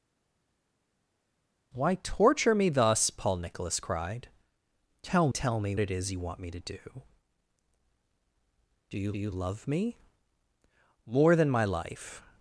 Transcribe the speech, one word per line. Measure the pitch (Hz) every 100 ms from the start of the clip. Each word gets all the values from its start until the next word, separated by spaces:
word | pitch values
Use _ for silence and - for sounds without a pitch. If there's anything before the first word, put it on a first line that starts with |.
| _ _ _ _ _ _ _ _ _ _ _ _ _ _ _ _ _
"Why | 123 151
torture | 185 - - 226 294 240
me | 214 196
thus?" | 135 110 107 -
Paul | - 104 92
Nicholas | 85 - 87 -
cried. | - 85 85 117 - _ _ _ _ _ _ _
"Tell | - 180 156
tell | - 131 113
me | 101 98
it | 98
is | 92 95
you | 92
want | 85 85
me | 87
to | 85
do!" | - - - 131 - _ _ _ _ _ _ _ _ _ _ _ _ _ _ _ _ _ _
"Do | 101
you | 101 101
you | 104
love | 92 92 101 -
me?" | 156 226 - _ _ _ _ _ _ _ _ _ _
"More | - 123 156
than | 165 151
my | 120
life." | 104 85 - - - - - _